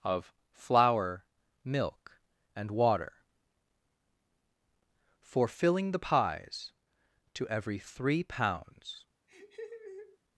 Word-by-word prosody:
of 90 -2 -3 0.2
flour, 110 -7 +4 0.4
milk, 135 +1 -4 0.4
and 105 +1 -7
water. 110 -1 +3 2.1
For 125 -2 +1
filling 180 +9 +1
the 185 - -1
pies, - - 0 0.6
to - - -5
every 110 -2 -4
three 145 - -1
pounds. - - -4
120 Hz, 75 wpm, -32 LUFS, 105-140 Hz, 2.1 s, flour